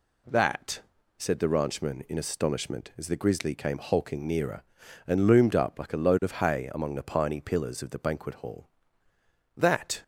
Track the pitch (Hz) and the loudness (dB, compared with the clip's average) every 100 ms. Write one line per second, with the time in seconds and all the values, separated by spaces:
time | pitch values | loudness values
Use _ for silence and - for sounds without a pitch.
0 | _ _ - 117 85 - - - _ _ | _ _ -2 2 2 0 -10 -12 _ _
1 | _ _ - 82 82 78 71 - 76 65 | _ _ -2 0 2 2 0 -2 -4 -6
2 | - 80 - - 80 67 - 64 - - | -6 -6 -6 -2 0 0 -4 -8 -10 -14
3 | 82 85 101 92 80 73 73 67 - 90 | -6 0 2 2 -2 -4 -4 -6 0 0
4 | - 73 76 82 69 50 _ _ - - | 0 -6 -2 -2 -2 -8 _ _ -20 -16
5 | - 90 101 120 120 92 64 - 69 78 | -2 4 8 8 8 4 0 -4 -6 0
6 | 85 92 95 - 87 71 65 - 76 69 | 4 4 0 0 0 0 -4 -6 -4 -6
7 | - 82 76 73 - 90 64 60 64 67 | -4 -2 0 -4 -2 -2 -2 -8 -10 -4
8 | 80 78 - 67 - 50 - _ _ _ | -2 -2 -6 -10 -12 -12 -18 _ _ _
9 | _ _ _ _ _ - 170 143 - - | _ _ _ _ _ 0 2 2 -4 -10